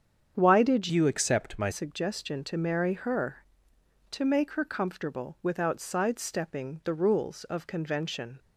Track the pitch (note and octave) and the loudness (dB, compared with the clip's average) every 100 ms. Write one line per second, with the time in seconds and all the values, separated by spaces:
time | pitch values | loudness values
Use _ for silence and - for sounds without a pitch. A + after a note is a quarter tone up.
0 | _ _ _ - F3+ G3 A#3 B3+ F3+ E3+ | _ _ _ 4 8 8 6 4 2 4
1 | D#3 - - A#2 - - G2+ - D3+ - | 4 2 2 2 0 -4 -4 -4 -10 -4
2 | E3+ - - C#3+ C#3 E3 E3 E3+ F3+ F3+ | -4 -4 -8 -8 -4 -2 0 0 0 -2
3 | A#3+ B3 C3 - _ _ _ _ _ _ | -2 -2 -2 -6 _ _ _ _ _ _
4 | _ - C4+ C#4+ D4 - D4 - F#3 - | _ -4 0 2 0 -4 -4 -2 -4 -4
5 | D#3 C3 B2+ - F3 F3 E3 - - F3+ | -8 -6 -10 -4 -4 0 -2 -2 -4 -2
6 | G#3 A#3+ - F#3 D#3+ C#3+ C3 D#3+ - D#3+ | -2 -2 -6 -6 -4 -6 -8 -6 -6 0
7 | F#3+ G3 - - - F3 - E3+ D#3 D3 | 2 2 0 -10 -8 -8 -6 -6 -2 -2
8 | D#3+ - A#2+ C3 _ | -4 -6 -10 -12 _